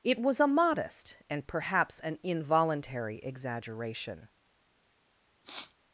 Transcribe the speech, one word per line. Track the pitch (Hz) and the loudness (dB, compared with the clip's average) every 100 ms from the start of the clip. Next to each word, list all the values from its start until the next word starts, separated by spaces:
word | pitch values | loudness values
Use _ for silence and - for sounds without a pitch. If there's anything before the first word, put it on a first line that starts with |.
It | 233 254 | 2 2
was | 247 262 | 2 4
a | 285 | 4
modest | 285 339 190 80 - - - - | 6 4 2 0 -2 -4 -10 -8
and | 147 | -6
perhaps | - 165 151 185 160 - | -4 -6 0 2 2 0
an | 160 156 | -6 -6
involuntary | 185 170 143 160 160 147 139 131 110 110 | -2 -2 4 4 6 2 -2 -4 -4 -6
exaggeration. | 135 131 131 117 113 110 117 110 - 82 104 _ _ _ _ _ _ _ _ _ _ _ - - - _ _ | -8 -6 -6 -6 -8 -6 -6 -4 -6 -8 -14 _ _ _ _ _ _ _ _ _ _ _ -12 -12 -12 _ _